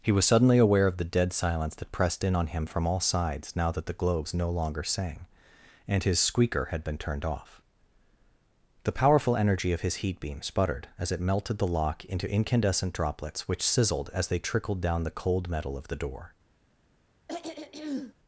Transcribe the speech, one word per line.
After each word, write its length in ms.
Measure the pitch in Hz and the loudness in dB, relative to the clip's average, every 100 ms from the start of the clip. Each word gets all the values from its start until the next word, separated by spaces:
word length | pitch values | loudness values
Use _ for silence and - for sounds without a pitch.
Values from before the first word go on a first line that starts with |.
He 80 | - | 4
was 140 | 98 | 4
suddenly 320 | - 113 127 123 | 6 6 8 8
aware 300 | 110 101 98 | 8 6 4
of 100 | 90 | 2
the 60 | |
dead 280 | 85 90 90 | 0 2 2
silence 440 | - 87 80 80 | 0 0 0 -2
that 180 | - - | -6 -10
pressed 320 | - 87 - | 0 0 2
in 120 | 95 | 0
on 120 | 90 82 | 2 0
him 180 | 85 | -2
from 220 | 78 82 85 | -4 -2 0
all 140 | 92 | 0
sides 520 | - 87 85 71 - | 0 0 -2 -4 -6
now 160 | 87 85 | -2 -2
that 120 | 82 | -2
the 80 | - | -6
globes 400 | 82 90 85 78 | -2 0 0 -2
no 160 | 87 85 | -2 -2
longer 340 | 87 78 76 | 0 -2 -4
sang 420 | - - 90 67 - _ _ _ - _ - | -4 -4 -4 -8 -16 _ _ _ -20 _ -2
and 140 | 98 | 2
his 160 | 95 87 | 2 2
"squeaker" 460 | - - 120 71 | 0 2 2 2
had 180 | 65 80 | -4 -4
been 160 | 78 76 | -4 -6
turned 260 | - 73 | -4 -4
off. 380 | 80 69 - - _ _ _ _ _ _ _ _ _ _ _ _ | -4 -6 -10 -20 _ _ _ _ _ _ _ _ _ _ _ _
The 80 | - | -4
powerful 440 | - 139 151 - | 2 6 6 4
energy 380 | 117 104 95 90 | 2 2 2 0
of 80 | 85 | 0
his 160 | 92 - | -2 -2
heat 220 | 98 90 | -4 -4
beam 240 | 73 71 | -8 -8
sputtered 440 | - - 92 69 - - | -4 0 0 -2 -10 -8
as 120 | 92 | -6
it 80 | 82 | -2
melted 380 | 90 98 - 107 | 0 0 -2 -2
the 100 | 92 | 0
lock 380 | 82 78 76 | 2 0 -2
into 260 | - 92 95 | -6 -6 -2
incandescent 600 | 101 107 120 101 92 92 | 0 2 2 2 0 -4
droplets 560 | - 76 - 76 - - | -2 -4 -4 -10 -8 -6
which 180 | 87 - | -4 0
sizzled 440 | - 107 73 69 | 2 2 0 -2
as 140 | - - | -4 -2
they 120 | 90 | -2
trickled 420 | - 113 - 95 | -2 -4 -2 -2
down 220 | 87 85 | 0 0
the 160 | 80 - | -2 -2
cold 300 | 95 92 87 | 0 0 -2
metal 260 | 80 76 | -4 -4
of 120 | 67 - | -8 -8
the 100 | 73 | -6
door. 360 | 69 62 - _ _ _ _ _ _ _ _ _ - 339 311 302 302 294 302 269 247 _ | -6 -8 -16 _ _ _ _ _ _ _ _ _ -10 -8 -8 -12 -14 -10 -6 -6 -8 _